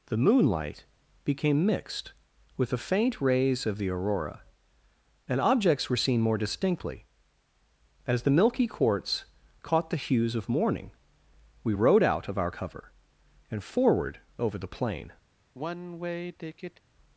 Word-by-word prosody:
The 110 - -2
moonlight 110 - +3 0.4
became 145 +3 +2
mixed 210 -2 -2 0.4
with 130 -3 0
the 125 - +1
faint 215 - 0
rays 130 -1 +2
of 105 -3 -1
the 100 -3 -2
aurora, 95 +3 -3 0.8
and 130 - 0
objects 190 - +3
were 125 - +1
seen 120 -1 +3
more 110 -1 +2
distinctly. 155 - -3 1.0
As 125 -1 0
the 140 +1 +4
milky 235 - +4
quartz 230 - 0 0.4
caught 160 0 0
the 170 - -1
hues 120 -4 0
of 110 -4 -4
morning, - - 0 0.7
we 110 - 0
rode 100 - +6
out - - +1
of - - -5
our - - 0
cover, - - -10 0.6
and 105 -3 -6
forward - - +2 0.2
over - - -2
the - - -9
plain. - - -5
130 Hz, 130 wpm, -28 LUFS, 110-165 Hz, 1.0 s, rode